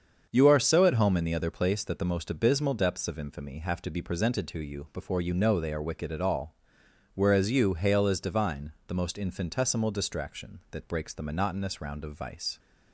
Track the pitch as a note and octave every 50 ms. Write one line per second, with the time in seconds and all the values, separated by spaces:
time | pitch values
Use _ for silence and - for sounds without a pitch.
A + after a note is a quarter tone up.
0 | _ _ _ _ _ _ - B2 C3+ C#3+ D3 C3 - - - E3+ F#3+ F#3 C3 A2+
1 | A2 G2+ F#2+ F2 E2+ E2 E2 D#2+ D#2+ E2 - - F2+ F#2 G2+ G#2 - - E2+ -
2 | F#2+ F2+ F2 E2+ - - E2+ D#2 A2+ A#2+ C#3 C3+ D3 C#3+ C3+ A2 F#2+ F2+ F2 -
3 | - - D2 D#2 D2 C#2+ - - C#2+ C#2+ C2 D#2 D#2+ F#2 F2 - - F2+ D#2 E2+
4 | E2 - F2+ E2+ G#2 A#2 B2 G#2+ F2 - - E2 D2+ D2 C#2+ C#2+ C#2+ - - F#2+
5 | - - F#2 F2+ F2 F2 F2 F2+ G#2 A2 G#2+ F2 D#2+ D#2 D2+ D2+ D2+ E2 D#2+ -
6 | F2+ D2+ D#2+ D#2 F2+ F#2+ E2+ C#2 C#2 D#2+ _ _ _ _ _ _ _ _ _ _
7 | _ _ _ F#2+ G2 G2+ G2+ G2 F#2+ G#2 B2+ C#3 A2+ G2 F2+ D#2+ G2+ G2+ G2+ G2+
8 | G2+ G2+ F#2+ F2 - F#2+ E2+ A2 G#2+ F#2 D2+ C#2+ C#2+ D2+ - _ _ - F2+ F2+
9 | F2+ F2 - G2+ G2+ F#2 - - F#2 E2 - C3 B2+ - - A#2 A2 A2 G2+ G#2
10 | G2 - - D#2+ C#2+ - - - - - - F2 - _ - D#2+ - _ F2 D#2+
11 | D2+ - - - D#2 D#2 D#2 F2 G2 G2 E2+ G2 G2 F#2 - - D#2 D2 D2 D2
12 | D2+ D2+ D2 - - A#1+ - - - - - _ _ _ _ _ _ _